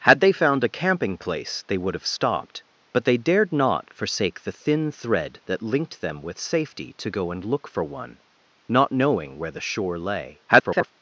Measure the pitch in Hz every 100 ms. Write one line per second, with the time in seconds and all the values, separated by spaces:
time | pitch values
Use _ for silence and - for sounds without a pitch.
0 | 135 135 190 185 156 139 123 - 185 180
1 | 107 90 - 80 60 - - 95 92 85
2 | - - 127 95 - - _ _ _ 127
3 | 127 123 135 190 202 151 131 85 - -
4 | 107 - 95 - - - - 151 156 -
5 | 117 98 73 - - 95 110 139 160 -
6 | 87 73 78 - - 165 156 - 120 -
7 | 117 101 87 90 101 139 - - 78 69
8 | 62 117 _ _ _ _ - 123 139 131
9 | 139 107 71 67 80 - - - 92 85
10 | 87 98 65 - _ 120 - - - _